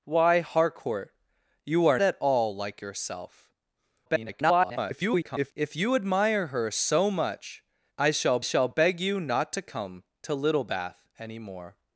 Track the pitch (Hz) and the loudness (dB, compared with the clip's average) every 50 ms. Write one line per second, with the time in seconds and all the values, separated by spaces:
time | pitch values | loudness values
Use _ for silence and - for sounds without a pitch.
0 | _ - 156 165 165 170 170 175 160 - - 165 165 165 - - - 131 110 98 | _ 0 2 4 6 6 4 4 2 2 2 2 2 2 0 -6 -6 -6 -4 -4
1 | 98 - _ _ _ _ _ _ _ _ _ _ _ 147 156 170 170 160 131 123 | -6 -10 _ _ _ _ _ _ _ _ _ _ _ -2 2 4 6 6 6 4
2 | 196 190 - _ 143 139 135 123 113 110 98 98 101 104 101 - 104 101 98 - | 2 0 0 _ 0 0 2 2 0 -2 -2 -6 -8 -8 -8 -8 -12 -10 -10 -10
3 | - - 101 90 90 - _ _ _ _ _ _ _ _ _ _ _ _ _ _ | -10 -8 -10 -10 -10 -14 _ _ _ _ _ _ _ _ _ _ _ _ _ _
4 | _ _ 160 113 113 110 101 - 147 160 180 175 185 - 123 131 110 95 - - | _ _ -2 -2 -2 -6 -6 0 2 4 4 4 2 2 0 -4 -4 -4 -4 -4
5 | 170 214 247 180 156 - 135 139 139 - _ - 151 143 - 147 185 240 262 254 | -2 0 0 0 0 -2 -4 -4 -4 -4 _ -6 -6 -4 -2 -4 0 0 0 0
6 | 196 196 185 190 208 220 220 208 180 143 131 123 113 110 - - - - 151 160 | 0 0 0 0 0 0 0 -2 -4 -2 -2 -2 -2 -2 -2 -4 -2 2 2 2
7 | 190 208 196 175 147 110 98 - - - - - _ _ _ _ _ _ _ - | 2 2 0 0 -2 -2 -4 -8 -12 -18 -18 -18 _ _ _ _ _ _ _ 0
8 | 143 151 151 - - 151 123 123 117 - - 147 127 123 113 156 156 180 190 170 | 2 2 2 2 2 2 2 2 0 0 0 0 0 2 2 2 2 2 2 0
9 | 185 196 202 196 170 135 120 127 156 - - - - - - 123 104 92 90 90 | -4 -2 -2 -2 -2 0 0 -2 -2 -2 -6 -10 -10 -8 -8 -8 -8 -8 -10 -16
10 | _ _ _ _ - - 151 139 139 156 156 147 120 95 98 92 90 90 - _ | _ _ _ _ -6 -6 -4 0 0 2 2 2 0 0 -4 -4 -4 -6 -10 _
11 | _ _ _ - 113 110 110 113 113 101 95 90 87 87 95 _ _ _ _ | _ _ _ -14 -12 -12 -10 -12 -12 -12 -12 -12 -14 -16 -18 _ _ _ _